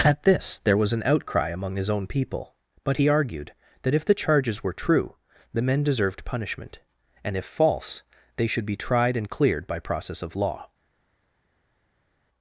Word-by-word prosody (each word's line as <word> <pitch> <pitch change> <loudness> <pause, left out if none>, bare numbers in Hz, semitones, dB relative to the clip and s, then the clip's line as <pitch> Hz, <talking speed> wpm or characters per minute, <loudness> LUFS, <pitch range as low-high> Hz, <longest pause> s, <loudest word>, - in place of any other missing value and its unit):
At 150 0 +4
this 190 -2 +5
there 100 -2 +3
was 105 +1 +2
an 115 -1 -1
outcry 145 - +2
among 95 +3 -5
his 95 +1 -2
own 105 -2 -1
people; 135 +4 -4 0.3
but 135 - 0
he 145 0 +4
argued 130 - 0 0.3
that 130 +3 +1
if 155 - +2
the 205 - +6
charges 140 - +1
were 95 - -2
true, - - +1 0.4
the 115 - 0
men 130 +4 +2
deserved 105 -10 +1
punishment, 110 -6 -6 0.5
and 105 -3 -3
if 95 - -3
false, - - 0 0.3
they 115 - +1
should 115 0 -1
be 105 -1 -3
tried 120 +1 +2
and 105 -3 -3
cleared - - +1
by - - -5
process - - -3
of - - -8
law. - - -3
115 Hz, 175 wpm, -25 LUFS, 100-140 Hz, 0.5 s, the